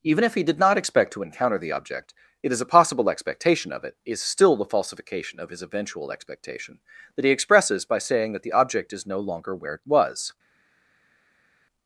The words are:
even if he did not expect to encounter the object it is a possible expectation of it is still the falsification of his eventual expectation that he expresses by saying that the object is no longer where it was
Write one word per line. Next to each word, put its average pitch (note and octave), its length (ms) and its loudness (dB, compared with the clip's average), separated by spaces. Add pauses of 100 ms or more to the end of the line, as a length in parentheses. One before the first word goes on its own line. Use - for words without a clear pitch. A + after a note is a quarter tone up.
even D#3+ 200 2
if A3+ 100 0
he F#3 100 -2
did D3+ 140 0
not F#3+ 200 4
expect B2 360 2
to G2+ 80 -10
encounter G#2 360 -2
the E2 140 -6
object - 440 -8 (280)
it C3+ 100 -2
is A#2+ 100 -2
a B2 40 -4
possible C3+ 440 4
expectation E2+ 600 -2
of C2 120 -10
it - 220 -12
is A#2 160 -6
still F#3 340 4
the G#2 100 -2
falsification - 720 -6
of E2+ 100 -14
his F2 140 -14
eventual F2+ 480 -8
expectation - 680 -14 (360)
that C3 100 -4
he C3+ 60 6
expresses C3+ 540 2
by A2+ 120 -2
saying A2 360 -2
that G2 100 -8
the F2 100 -8
object A#2 400 0
is G2 140 -14
no F#2+ 120 -4
longer F#2+ 360 -6
where D#2 200 -10
it D#2+ 120 -10
was B2+ 480 0 (1500)